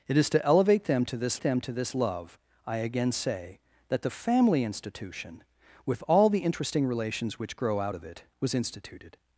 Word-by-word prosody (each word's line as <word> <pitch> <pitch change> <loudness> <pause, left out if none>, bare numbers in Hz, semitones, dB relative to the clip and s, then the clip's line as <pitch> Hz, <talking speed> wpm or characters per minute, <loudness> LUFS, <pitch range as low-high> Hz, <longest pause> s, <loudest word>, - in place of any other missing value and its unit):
It 135 - +1
is 150 -1 +5
to 155 -1 +3
elevate 195 +7 +6
them 130 -7 +2
to 125 - -6
this 125 0 -2
them 130 -5 +1
to 130 - -8
this 125 +2 -4
love, 90 -10 -3 0.3
I 115 - -4
again 120 +2 -1
say, 95 -5 -4 0.3
that - - -1
the - - -2
family 235 - +3
institution, 105 -3 -9 0.4
with - - -3
all 195 +7 +7
the 205 -1 +1
interesting 155 -4 -1
relations 115 -3 -3
which 110 - -8
grow 110 -5 -1
out 100 0 -3
of 85 -3 -11
it, 85 +2 -15 0.2
was 135 -1 -2
instituted. 120 -2 -6
125 Hz, 190 wpm, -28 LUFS, 110-155 Hz, 0.4 s, all